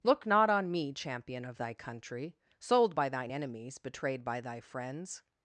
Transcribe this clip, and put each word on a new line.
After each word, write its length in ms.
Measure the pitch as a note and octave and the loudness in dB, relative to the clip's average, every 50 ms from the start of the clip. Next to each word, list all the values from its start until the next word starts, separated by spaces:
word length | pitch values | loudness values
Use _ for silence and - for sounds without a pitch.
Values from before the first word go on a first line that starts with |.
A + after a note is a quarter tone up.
| - | 6
Look 220 | A3+ C#4+ - - | 4 4 4 4
not 240 | A3 G3+ G#3+ A3 G#3+ | 4 6 6 8 6
on 220 | G#3 G3+ G3 F3 | 6 4 2 0
me, 220 | F3 E3+ D3+ C#3 C#3 | 0 0 -2 -2 -6
champion 520 | - - D#3 B2+ B2 - - B2+ B2 B2 | -8 -6 -6 -6 -6 -6 -8 -8 -8 -8
of 140 | B2+ A#2+ | -8 -6
thy 160 | - B2 A#2 A2+ | -4 -4 -6 -6
country! 600 | - - B2 A#2 A#2 - - B2 A#2+ C#3 F3 - _ _ _ _ _ | -8 -10 -10 -10 -10 -10 -8 -8 -8 -8 -8 -10 _ _ _ _ _
Sold 360 | - - A#3+ B3 A#3+ G#3 D#3+ | 0 4 6 6 6 6 4
by 160 | D#3 C#3+ C3+ | 2 0 2
thine 220 | C3 B2+ B2+ - | 0 -2 -4 -4
enemies 480 | C3 C#3+ D3 C3 A#2 A2 A2+ B2+ - | -4 -4 -4 -6 -6 -8 -10 -12 -12
betrayed 460 | - - C3+ - - - C#3 C3+ B2+ B2 | -10 -10 -10 -8 -4 -2 -2 -2 -2 -4
by 160 | B2 A#2+ B2 | -4 -4 -4
thy 200 | A#2 B2 A#2+ A#2 | -6 -8 -10 -10
friends! 640 | - - - C3 B2 B2+ C3+ D#3 F3+ - - - _ _ _ _ | -12 -10 -8 -8 -6 -6 -8 -8 -10 -10 -12 -16 _ _ _ _